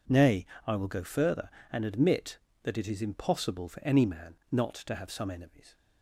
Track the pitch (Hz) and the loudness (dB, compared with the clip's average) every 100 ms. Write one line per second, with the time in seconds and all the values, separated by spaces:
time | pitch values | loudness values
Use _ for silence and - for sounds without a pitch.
0 | - 131 139 95 - - - 104 98 95 | 4 6 6 4 -4 -10 -4 -4 -2 -6
1 | 87 - 160 - - - - 123 110 104 | -4 0 0 -2 -8 -18 -10 -6 -4 2
2 | 170 143 - - _ _ - 113 101 101 | 4 4 -2 -18 _ _ -6 -4 -4 -4
3 | 110 95 - 170 - 92 87 - 147 135 | -4 -4 -2 0 -2 -6 -10 -8 4 4
4 | 113 80 85 80 _ 120 113 - - 104 | 4 0 -14 -20 _ 0 0 -6 -10 -10
5 | 95 - 101 87 82 - - _ _ _ | -10 -8 -8 -8 -14 -20 -20 _ _ _